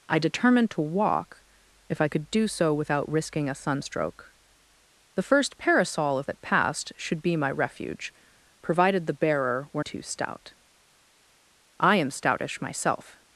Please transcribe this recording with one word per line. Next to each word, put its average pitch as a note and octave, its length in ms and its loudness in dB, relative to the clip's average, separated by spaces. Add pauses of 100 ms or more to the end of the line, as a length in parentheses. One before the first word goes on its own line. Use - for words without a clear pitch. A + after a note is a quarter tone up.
I D#3+ 100 2
determined A#3 520 4
to - 100 -2
walk, D#3+ 600 -2 (460)
if D#3+ 120 -2
I D#3 60 4
could D3+ 240 -2
do A3 160 2
so E3 260 0
without D3 360 -2
risking D3+ 400 -2
a C#3 60 -4
sunstroke. - 800 -6 (840)
The F#3+ 60 -2
first - 360 2
parasol E3+ 600 2
of C#3+ 120 -4
that - 180 -8
passed - 560 0
should D#3+ 240 -4
be E3+ 160 0
my C#3+ 140 0
refuge, - 640 -6 (480)
provided F3+ 460 2
the E3 60 -2
bearer C#3 600 0
were D3+ 100 -4
too - 180 -8
stout. - 520 -10 (1300)
I F#3+ 180 6
am D3 120 2
stoutish - 520 -2
myself. - 560 -4 (180)